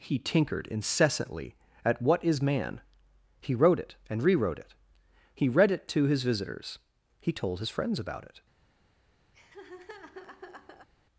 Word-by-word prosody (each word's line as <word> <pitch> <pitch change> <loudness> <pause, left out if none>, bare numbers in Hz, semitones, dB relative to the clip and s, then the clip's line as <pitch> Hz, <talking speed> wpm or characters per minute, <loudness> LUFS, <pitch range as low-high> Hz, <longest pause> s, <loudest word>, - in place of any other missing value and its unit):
He 140 - -2
tinkered 155 +3 0
incessantly 110 -2 0 0.3
at 120 +1 +1
"What 160 +9 +3
Is 160 -5 +1
Man?" 140 -1 -1 0.6
He 135 - -4
wrote 160 +6 +6
it - - -10
and 110 +1 -4
rewrote 180 -1 +3
it, - - -19 0.6
he 140 - +1
read 190 - +6
it 180 - -4
to 150 - +2
his 140 -2 +2
visitors, 110 -6 -4 0.4
he - - -2
told 90 -1 -5
his 110 - -4
friends 230 -4 -3
about - - -8
it. - - -22
140 Hz, 135 wpm, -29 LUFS, 120-165 Hz, 0.6 s, wrote